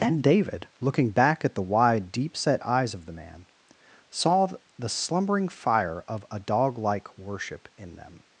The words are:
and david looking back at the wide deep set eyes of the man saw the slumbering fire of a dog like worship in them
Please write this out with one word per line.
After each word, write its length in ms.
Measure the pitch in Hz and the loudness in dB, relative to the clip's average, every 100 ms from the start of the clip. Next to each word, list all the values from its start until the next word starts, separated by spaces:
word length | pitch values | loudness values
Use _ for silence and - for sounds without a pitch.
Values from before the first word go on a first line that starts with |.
and 200 | 127 160 | 0 2
david 440 | 147 190 - 87 - _ | 4 4 2 -4 -12 _
looking 320 | 127 143 120 | -2 2 2
back 340 | 101 135 160 | 4 4 4
at 80 | 139 | -2
the 80 | - | -2
wide 500 | 92 107 120 113 92 | 0 4 4 4 -2
deep 240 | 120 147 | -6 -6
set 300 | - 156 135 | -2 0 0
eyes 300 | - 127 123 | 0 0 -2
of 100 | 101 | -6
the 80 | 82 | -12
man 320 | 82 82 82 90 _ _ _ _ - _ | -14 -16 -20 -20 _ _ _ _ -20 _
saw 380 | - 165 185 190 - _ - | -2 2 4 2 -2 _ -10
the 120 | 117 | -6
slumbering 580 | - - 170 196 202 190 | -6 -2 -2 0 0 -2
fire 560 | - - 113 90 85 - | -4 2 2 2 -6 -8
of 180 | 110 - | -10 -8
a 80 | 107 | -10
dog 400 | 98 107 135 120 | -2 2 2 0
like 400 | 107 104 - - | -2 -2 -6 -16
worship 500 | 98 101 - 76 - - | -12 -10 -10 -12 -16 -18
in 200 | 92 85 | -18 -16
them 260 | 76 82 _ _ | -20 -20 _ _